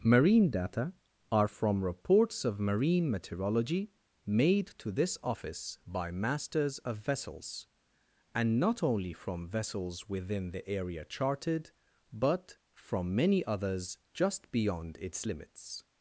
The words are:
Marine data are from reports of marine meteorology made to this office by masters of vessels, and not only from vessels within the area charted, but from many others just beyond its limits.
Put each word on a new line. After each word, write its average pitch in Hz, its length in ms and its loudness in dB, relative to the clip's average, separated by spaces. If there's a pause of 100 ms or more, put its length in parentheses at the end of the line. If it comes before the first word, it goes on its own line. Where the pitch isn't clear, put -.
Marine 156 460 8
data 113 440 -2 (380)
are 107 160 6
from 104 380 0
reports 185 600 2
of 104 120 0
marine 135 540 2
meteorology 117 800 -2 (340)
made 165 420 2 (100)
to 104 160 -6
this 156 280 0
office - 640 -8
by 87 240 -6
masters 135 680 -2
of 117 180 -6
vessels, - 680 -6 (680)
and 117 280 2
not 170 200 0
only 104 300 0
from 87 340 -6
vessels 92 640 -4
within 95 440 -4
the 92 180 -8
area 90 340 -2
charted, 147 680 -4 (420)
but 139 420 -2 (180)
from 90 400 -2
many 180 300 4
others 95 540 -2 (160)
just - 400 -2
beyond 87 480 0
its - 260 -6
limits. - 580 -10 (180)